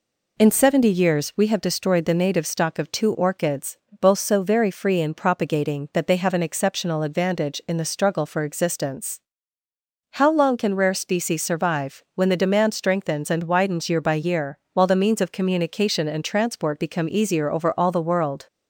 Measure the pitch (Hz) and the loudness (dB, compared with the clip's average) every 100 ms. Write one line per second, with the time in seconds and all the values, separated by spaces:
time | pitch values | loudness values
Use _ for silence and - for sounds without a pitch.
0 | _ _ _ _ 220 - 269 277 233 180 | _ _ _ _ 4 6 4 6 4 4
1 | 175 151 147 - 214 214 175 - 190 175 | 2 2 -2 0 0 0 -2 -2 0 0
2 | 165 170 185 185 156 - 165 - 147 - | 2 0 2 0 -2 -2 -2 -2 -6 -2
3 | 220 - 180 185 156 143 - - _ 208 | -2 0 -2 0 -2 -2 -8 -14 _ 2
4 | 185 196 - 208 185 226 214 - 202 180 | 4 4 2 0 2 2 0 0 0 0
5 | 156 156 190 180 170 156 147 143 143 175 | 0 -2 -2 0 -2 0 -2 -4 -4 -4
6 | 160 180 185 180 165 - 196 - 175 156 | 0 0 2 0 -2 -2 -2 -2 -2 -2
7 | 156 156 180 175 147 - - 165 160 - | -2 -2 -2 -2 -4 -4 -6 -4 -4 0
8 | 196 180 151 165 151 - 175 - 143 135 | 0 0 -4 -4 -6 -2 -2 -2 -6 -6
9 | - - _ _ _ _ _ _ _ _ | -10 -12 _ _ _ _ _ _ _ _
10 | _ - 285 320 277 240 208 190 190 190 | _ 2 2 4 2 2 0 2 0 0
11 | - 180 - 160 - 165 180 151 139 - | -2 -4 -2 -4 -2 -2 0 -2 -4 -12
12 | _ - 185 180 190 202 220 - 196 190 | _ 0 0 2 2 2 2 0 -2 -2
13 | 185 151 147 165 165 180 196 170 - 165 | -2 -4 -2 -4 0 0 0 -2 -2 -2
14 | 151 156 165 175 139 147 _ - 185 190 | 0 -2 -2 -2 -4 -10 _ 0 2 4
15 | 202 220 180 - 185 180 165 - 208 - | 2 0 -2 -2 -2 0 -2 -2 -2 0
16 | 151 156 - 208 233 - 156 151 165 - | -2 -4 -4 -2 -2 -2 -4 -2 -4 -4
17 | 160 208 220 160 147 165 165 - 180 175 | -2 0 0 0 0 0 -2 0 0 0
18 | 160 175 151 139 - _ | 0 0 -2 -6 -14 _